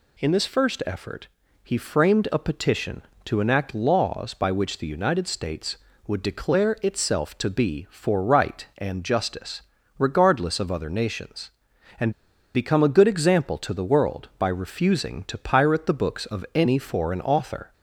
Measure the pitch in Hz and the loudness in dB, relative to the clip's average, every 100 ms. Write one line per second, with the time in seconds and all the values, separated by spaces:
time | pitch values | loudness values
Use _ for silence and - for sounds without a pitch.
0 | _ _ 143 185 - 262 262 - - 90 | _ _ 0 0 0 0 0 -2 -6 -6
1 | - - - _ _ _ - 120 - 151 | -10 -14 -14 _ _ _ -4 -4 0 4
2 | 170 214 202 156 - 147 - 113 - - | 6 4 2 -2 -2 -2 0 0 -2 -10
3 | - _ - 110 107 135 139 107 120 185 | -14 _ -2 0 2 2 0 -2 2 2
4 | 101 92 110 - 95 95 95 - 82 76 | 0 -4 -10 -4 -2 0 -2 -4 -8 -4
5 | 107 175 180 - 80 78 - - _ _ | -2 -2 -4 -8 -6 -8 -10 -12 _ _
6 | - 104 101 - - 180 208 220 196 - | -6 -4 -4 -4 0 2 2 0 -4 -2
7 | - 90 76 - 104 95 107 73 95 - | -2 -2 -4 -4 -4 0 0 -2 -10 -6
8 | - 101 98 143 104 - - - 98 92 | -2 0 4 2 2 -6 -20 -10 -8 -6
9 | 90 117 - - - - _ _ _ - | -2 -2 -2 -10 -14 -16 _ _ _ -2
10 | 135 160 185 151 85 - 92 87 78 98 | 0 4 4 4 -2 -4 -4 -4 -4 -2
11 | 113 - - - - _ _ _ - - | -2 -4 -12 -16 -20 _ _ _ -20 -2
12 | 113 - _ _ _ 127 - 156 151 139 | -2 -2 _ _ _ -2 2 2 6 8
13 | 208 185 151 180 - 78 - 98 95 143 | 6 4 2 2 0 -6 -4 -4 2 2
14 | 101 - - _ 95 90 90 - 180 185 | 2 -4 -16 _ -2 -2 -6 0 0 2
15 | 62 64 - 107 - 131 147 156 - 143 | -2 -8 -10 -12 0 4 4 2 0 0
16 | 95 - - 101 - 151 165 131 - 92 | -2 -4 -10 -10 -4 0 2 2 0 -2
17 | 80 92 - 147 131 - - _ | -2 -2 -2 -2 -2 -10 -12 _